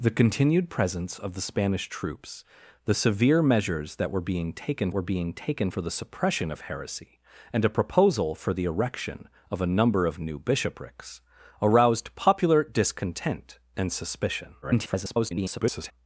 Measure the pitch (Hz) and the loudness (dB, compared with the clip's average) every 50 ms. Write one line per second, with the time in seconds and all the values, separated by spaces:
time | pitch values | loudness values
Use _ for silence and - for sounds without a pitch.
0 | 123 113 - - 120 113 - - 135 147 160 180 180 170 - - 101 90 98 87 | 2 2 4 4 4 4 4 4 2 4 4 2 0 -2 -2 0 0 0 0 -4
1 | 87 90 - - - 101 90 95 - - - 110 101 101 98 90 - - - - | -6 -6 -8 -8 -8 -8 -6 -6 -8 -4 -2 0 0 0 0 -2 -4 -8 -8 -6
2 | - 80 69 - - - - - - _ - - - - _ _ _ - 104 - | -6 -6 -6 -8 -14 -18 -18 -18 -20 _ -20 -20 -20 -20 _ _ _ 0 0 2
3 | - 120 101 98 120 131 156 165 160 139 123 107 - - 85 78 76 78 - - | 2 0 2 4 4 6 6 6 6 4 4 4 2 0 -4 -4 -4 -8 -4 -4
4 | 95 73 92 95 85 - 92 87 82 82 82 - - - 143 - 104 92 90 101 | -4 -2 -2 -4 -2 -2 -2 -2 -2 -4 -6 -8 -6 -6 -4 -2 -2 -2 -2 -2
5 | 90 90 95 90 87 85 82 - - - 147 - 107 90 - - 85 85 - - | -2 -2 -2 -2 -2 -4 -6 -6 -6 -6 -4 -2 -2 -2 -2 -4 -6 -4 -6 -8
6 | - _ - - - 196 - - 92 80 76 - - - - 73 69 - - - | -10 _ -6 -2 -2 -2 0 -2 -4 -4 -6 -8 -8 -10 -8 -8 -8 -10 -12 -14
7 | - _ _ _ _ _ - - - - - 110 107 104 - - 107 - - 180 | -14 _ _ _ _ _ -20 -20 -16 -4 0 2 2 2 2 2 0 2 4 4
8 | 196 202 139 110 85 78 78 - - 95 90 90 90 87 80 90 117 127 - - | 4 6 4 2 -2 -2 -4 -4 -4 -4 -2 0 -2 -2 0 0 -2 -2 -4 -8
9 | - - 80 - - - _ _ _ _ 104 90 90 87 90 101 117 120 101 95 | -10 -10 -10 -12 -16 -20 _ _ _ _ -4 -2 0 2 4 4 4 4 4 4
10 | 87 85 78 85 82 80 76 69 - 117 135 - - - - - 69 - _ - | 2 0 0 -4 -8 -8 -8 -6 -2 -2 -2 0 -2 -6 -6 -8 -18 -18 _ -20
11 | - - - - _ _ _ _ - - _ _ 104 107 110 117 120 120 117 113 | -18 -18 -20 -20 _ _ _ _ -20 -20 _ _ 2 6 6 6 6 6 4 0
12 | - - _ - - 185 196 - 185 165 160 151 147 - - 117 101 - - - | -4 -12 _ 2 2 4 4 4 4 4 4 4 4 2 0 0 0 0 -2 -4
13 | 104 90 82 - - 165 107 - - - - _ _ _ _ - 95 87 - - | -6 -6 -6 -4 -4 -4 -4 -6 -10 -20 -20 _ _ _ _ -2 -2 -2 -2 -6
14 | - - - - - 98 - - - - - _ - 135 123 110 - - - 95 | -8 -10 -6 -4 -4 -4 -4 -6 -10 -14 -20 _ -2 0 0 0 0 -2 -4 -4
15 | 104 - - 117 113 - 87 95 95 92 - - 110 117 - - 82 - _ _ | -4 -2 -2 -2 -2 0 -2 -4 -4 -4 -4 -2 -2 -2 -2 -4 -10 -12 _ _
16 | _ | _